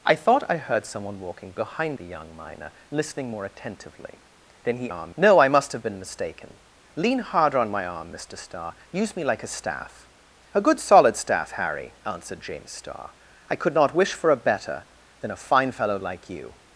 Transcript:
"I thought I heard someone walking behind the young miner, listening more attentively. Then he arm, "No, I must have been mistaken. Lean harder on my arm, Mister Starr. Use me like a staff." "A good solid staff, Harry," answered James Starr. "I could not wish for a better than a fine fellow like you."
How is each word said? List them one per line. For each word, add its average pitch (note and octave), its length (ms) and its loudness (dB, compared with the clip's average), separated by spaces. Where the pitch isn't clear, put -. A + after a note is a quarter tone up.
"I D#3 120 6
thought A#3+ 340 4
I E3+ 80 2
heard A#2 300 -2
someone G2+ 320 -10
walking F#2 320 -12
behind C#3+ 480 -6
the F2+ 80 -14
young D#2+ 300 -14
miner, D#2+ 360 -14
listening D3 400 -4
more G#2 160 -6
attentively. - 760 -14
Then A#2+ 120 -2
he B2 160 -6
arm, E2+ 300 -8
"No, F3+ 240 8
I C3+ 80 8
must C#3 240 2
have A#2+ 100 -8
been G2+ 160 -6
mistaken. - 580 -10
Lean A#3+ 240 0
harder D#3 400 2
on A2+ 100 2
my G2+ 160 -2
arm, E2+ 280 -8
Mister E2+ 240 -14
Starr. E2+ 400 -10
Use G#3 240 -4
me E3 80 -6
like A#2+ 180 0
a A2 60 -10
staff." - 580 -10
"A G3+ 60 4
good D4+ 180 4
solid D3 380 8
staff, E2+ 340 -2
Harry," D2 540 -6
answered F2+ 340 -8
James - 320 -12
Starr. - 420 -14
"I E3+ 80 -2
could D#3+ 180 -2
not D#3+ 180 4
wish F#3 200 2
for - 180 2
a C#3 60 6
better G2 480 -2
than G#2 140 -8
a - 140 -14
fine C3 260 4
fellow G#2 260 -2
like F#2 300 -10
you." B1+ 260 -12